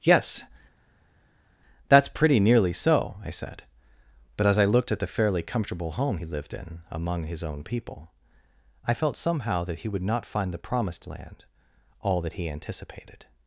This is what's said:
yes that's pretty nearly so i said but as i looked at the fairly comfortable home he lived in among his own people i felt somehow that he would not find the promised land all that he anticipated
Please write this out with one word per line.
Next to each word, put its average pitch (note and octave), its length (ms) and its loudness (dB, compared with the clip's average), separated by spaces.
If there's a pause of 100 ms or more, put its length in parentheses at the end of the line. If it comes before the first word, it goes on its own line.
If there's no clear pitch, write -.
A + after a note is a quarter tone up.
yes - 420 2 (1500)
that's C#3 200 8
pretty D3+ 300 4
nearly G2+ 340 6
so - 500 2
i E2 60 -6
said - 340 -8 (760)
but G#2 100 2
as G2+ 120 4
i G#2 60 6
looked A2+ 260 2
at G#2+ 80 0
the F#2 80 -4
fairly G2 360 0
comfortable E2+ 500 -4
home A#2+ 240 -2
he D#2+ 100 -6
lived D#2 280 -6
in E2 360 -10
among E2+ 360 -4
his E2 180 -6
own D2 200 -6
people - 480 -8 (760)
i A#2+ 80 0
felt D3 220 -2
somehow A2+ 500 -2
that E2 140 -6
he A2 100 -6
would G2 140 -2
not A2 220 -2
find F#2+ 280 -2
the E2+ 40 -8
promised - 500 -4
land D2 380 -14 (560)
all F#2 200 0
that E2 120 -6
he E2+ 160 -6
anticipated - 800 -10 (200)